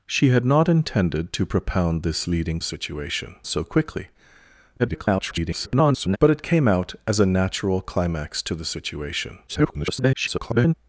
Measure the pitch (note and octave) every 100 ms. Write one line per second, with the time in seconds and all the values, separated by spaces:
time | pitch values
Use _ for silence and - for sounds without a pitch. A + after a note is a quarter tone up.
0 | - - C#3 B2+ B2 C#3+ D#3+ E3 D#3 A2
1 | F2+ D2+ F2 - F#2 F#2+ - F#2+ F2 E2
2 | E2+ D#2 - E2+ D#2+ E2 - D#2 - D2+
3 | C#2+ - - - - D2+ D#2+ D#3 D#3 -
4 | F#2+ _ _ _ _ _ _ _ A2+ -
5 | - F#2+ - - D#2+ - - B2 D3+ C3
6 | - G2 D3+ D3+ - E3 B2+ F#2 F#2 -
7 | - G#2 G2 F#2 F#2 - G2+ F#2 - -
8 | F2 D#2+ D2 - - E2 D#2+ D2+ - D2+
9 | D2 - - - _ - D3+ - - -
10 | B2+ C3 - - - A#2 E3 D#3+